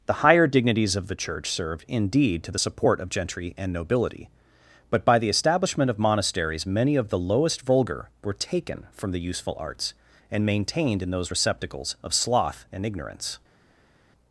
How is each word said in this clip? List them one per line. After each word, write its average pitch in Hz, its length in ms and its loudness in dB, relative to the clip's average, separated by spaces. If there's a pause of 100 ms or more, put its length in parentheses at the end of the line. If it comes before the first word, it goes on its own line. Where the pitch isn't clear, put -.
The - 140 0
higher 165 260 8
dignities 117 480 2
of 92 120 -4
the 98 80 -6
church - 340 -8
served, 82 380 -6
indeed, 107 560 2
to - 80 -10
the 95 100 -4
support - 440 2
of 92 80 -8
gentry 87 480 -6
and 95 160 -4
nobility; 87 560 -2 (640)
but 113 160 2
by 120 100 8
the 110 140 2
establishment 160 580 2
of 107 100 -2
monasteries, 95 680 0
many 120 300 2
of 110 120 -2
the 95 100 0
lowest 113 440 0
vulgar 107 480 0 (120)
were 101 120 -4
taken - 580 -6
from 101 180 -6
the 90 100 -2
useful 87 380 -6
arts, - 360 -8 (360)
and 104 140 0
maintained 104 560 0
in 90 80 -4
those 90 240 -4
receptacles - 720 -4
of - 100 -8
sloth 113 600 0
and 95 120 -6
ignorance. 78 540 -8 (920)